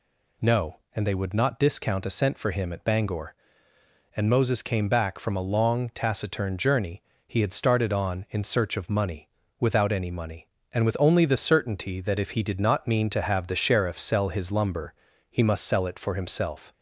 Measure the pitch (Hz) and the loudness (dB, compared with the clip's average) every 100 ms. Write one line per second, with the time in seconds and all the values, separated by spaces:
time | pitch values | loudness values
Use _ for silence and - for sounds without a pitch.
0 | _ _ _ _ 110 113 82 - _ - | _ _ _ _ 2 2 0 -10 _ -4
1 | 104 95 95 107 123 - 143 - - 95 | -2 0 -2 0 0 2 0 2 -2 -2
2 | 98 - 139 - 107 92 90 85 - 110 | -2 0 -2 -2 -4 -2 -4 -4 0 0
3 | 104 85 76 _ _ _ _ _ _ _ | 0 -4 -8 _ _ _ _ _ _ _
4 | _ - 107 127 127 123 - 113 101 120 | _ -2 2 2 2 0 0 -2 2 2
5 | 101 - - 98 95 104 113 120 120 - | 0 -4 -4 -2 0 2 2 0 -4 -4
6 | 113 104 101 - 98 92 135 139 90 85 | -2 -2 -4 -4 -4 0 0 0 -2 -10
7 | _ _ _ 120 101 - 131 123 113 101 | _ _ _ -2 0 2 2 2 2 0
8 | 95 90 - 104 104 123 110 - 90 104 | -2 -4 -4 -2 0 0 0 -4 -2 -2
9 | 98 78 _ _ _ _ 113 110 104 101 | -2 -6 _ _ _ _ 2 2 2 0
10 | 90 87 82 82 _ _ _ 120 113 - | -2 -6 -8 -12 _ _ _ 0 0 4
11 | 147 175 160 131 - 160 120 101 - 92 | 4 6 4 2 4 2 2 -6 -4 -4
12 | 92 98 98 - 104 95 104 139 - 110 | -2 -2 0 -2 -2 0 2 0 0 0
13 | 110 110 92 95 87 90 - 117 92 - | 0 0 0 -2 -2 -4 2 2 2 -2
14 | - 107 98 92 87 104 104 82 78 _ | 0 0 0 -2 -2 0 -2 -4 -10 _
15 | _ _ _ - 110 101 - 104 92 - | _ _ _ 2 2 4 2 2 0 -4
16 | - 95 92 - 90 73 - _ | -4 -4 0 0 -2 -6 -16 _